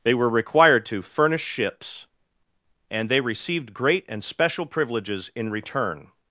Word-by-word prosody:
They 115 - +4
were 120 -1 +2
required 115 +2 +6
to 105 -4 -5
furnish 155 - +1
ships, - - -5 0.8
and 110 0 -3
they 130 +1 +4
received 130 +1 -4
great 135 - +1
and 105 -2 -9
special 170 +5 -1
privileges 115 - -4
in 115 -2 -5
return. 105 0 -5
120 Hz, 145 wpm, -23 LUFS, 110-155 Hz, 0.8 s, required